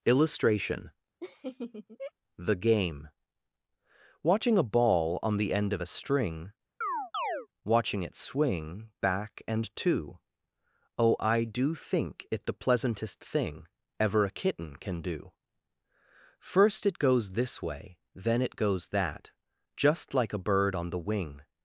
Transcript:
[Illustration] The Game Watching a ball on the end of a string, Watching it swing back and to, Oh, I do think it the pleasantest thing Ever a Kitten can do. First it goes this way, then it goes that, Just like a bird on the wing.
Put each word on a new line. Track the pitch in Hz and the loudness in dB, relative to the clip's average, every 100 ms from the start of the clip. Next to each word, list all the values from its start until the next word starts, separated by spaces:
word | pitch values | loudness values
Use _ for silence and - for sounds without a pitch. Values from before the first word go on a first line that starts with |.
[Illustration] | - 131 156 - 117 107 - - - _ _ _ 359 - 262 254 240 214 - 233 554 _ _ - | 4 4 4 4 2 2 0 -6 -8 _ _ _ -16 -12 -12 -10 -12 -12 -18 -14 -14 _ _ -6
The | 90 | -2
Game | 95 113 110 90 71 76 _ _ _ _ _ _ _ _ _ - _ | 2 4 4 2 -4 -14 _ _ _ _ _ _ _ _ _ -20 _
Watching | 151 185 247 214 | 0 2 4 4
a | |
ball | 117 120 120 87 80 87 | 4 4 6 4 2 0
on | 110 104 | 0 0
the | 104 | 2
end | 101 104 | 2 2
of | 95 | -2
a | 87 | -4
string, | - - 139 98 80 90 _ _ _ 1077 960 740 - 932 605 466 _ | -6 -2 0 0 -4 -10 _ _ _ -6 -6 -6 -8 -6 -6 -10 _
Watching | - 117 113 101 | 0 0 0 -4
it | 87 | -6
swing | - - 135 147 87 78 92 113 _ | -8 -6 -2 0 0 -4 -10 -14 _
back | 95 92 107 - - | -2 -2 -6 -12 -4
and | 110 113 - | -2 -2 -2
to, | 180 127 78 90 _ _ _ _ _ _ _ - | -2 -2 -4 -14 _ _ _ _ _ _ _ 0
Oh, | 117 117 | 2 4
I | 110 117 | 2 0
do | 117 113 139 | 0 0 -2
think | 160 - 175 87 - - | -2 -2 -2 -2 -6 -6
it | 107 - | -4 -4
the | |
pleasantest | - - 123 123 110 110 - | -4 2 2 2 -2 -6 -8
thing | - 151 98 76 82 _ _ _ | -4 -2 -2 -6 -16 _ _ _
Ever | 107 107 | 2 4
a | 98 | 2
Kitten | - 190 - 82 71 | 0 -4 -4 -10 -8
can | - 85 | -6 -4
do. | 87 80 82 _ _ _ _ _ _ _ _ _ - _ | -4 -6 -10 _ _ _ _ _ _ _ _ _ -20 _
First | - 185 208 - 202 | -2 4 4 4 -2
it | - | 2
goes | 135 127 101 | 4 4 2
this | 98 123 - | -2 -2 -4
way, | 82 73 87 - _ | -6 -6 -12 -20 _
then | 90 101 117 | -4 0 2
it | 131 | 0
goes | - 107 95 - | 0 0 0 0
that, | 101 85 78 - _ _ _ _ | -2 -2 -4 -16 _ _ _ _
Just | - 143 165 - | 2 2 2 -2
like | 135 113 | -2 0
a | 101 | -2
bird | 92 98 98 | 2 2 2
on | 92 87 | 0 -4
the | 87 | -4
wing. | 85 107 80 71 - _ | -2 -2 -4 -8 -20 _